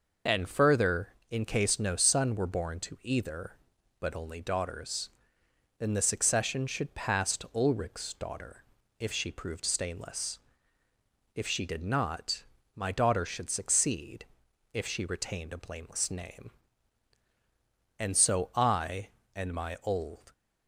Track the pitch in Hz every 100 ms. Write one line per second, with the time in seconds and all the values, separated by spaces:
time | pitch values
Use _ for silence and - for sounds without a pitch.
0 | _ _ - 104 92 - 143 135 95 87
1 | - _ _ 113 110 113 101 - 104 87
2 | - 139 131 107 92 90 82 82 - -
3 | 117 131 90 80 98 - _ _ _ _
4 | 85 82 80 82 87 92 87 76 76 -
5 | - _ _ _ _ _ _ _ 110 101
6 | - - - 113 - 135 131 - 143 -
7 | - 98 95 - - 113 135 113 85 -
8 | - - - - - - _ _ _ _
9 | 110 - 87 - 92 78 - - 90 85
10 | - - - - _ _ _ _ _ _
11 | _ _ _ - - - 90 82 92 135
12 | 92 82 - - - _ _ - 95 95
13 | 117 107 85 - 90 - - - 156 87
14 | 71 - - _ _ _ _ 113 - -
15 | 90 90 - 95 80 87 - 82 87 -
16 | - 90 90 - - _ _ _ _ _
17 | _ _ _ _ _ _ _ _ _ _
18 | 104 95 - 95 90 - 123 95 82 92
19 | 104 _ _ 98 92 85 82 87 - 95
20 | 76 - - _ _ _